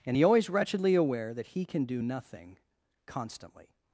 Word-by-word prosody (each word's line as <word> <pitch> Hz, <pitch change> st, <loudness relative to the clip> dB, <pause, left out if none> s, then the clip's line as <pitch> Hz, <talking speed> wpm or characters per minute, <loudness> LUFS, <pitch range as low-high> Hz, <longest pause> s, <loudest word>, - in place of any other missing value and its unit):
And 125 Hz, +1 st, -1 dB
he 145 Hz, -, +5 dB
always 220 Hz, 0 st, +6 dB
wretchedly 195 Hz, -1 st, +2 dB
aware 120 Hz, -9 st, 0 dB
that 115 Hz, -1 st, -9 dB
he 185 Hz, 0 st, -6 dB
'can 170 Hz, -6 st, -3 dB
do 125 Hz, -1 st, -5 dB
nothing 115 Hz, -7 st, -9 dB, 0.5 s
constantly.' -, -, -12 dB
135 Hz, 170 wpm, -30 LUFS, 120-185 Hz, 0.5 s, always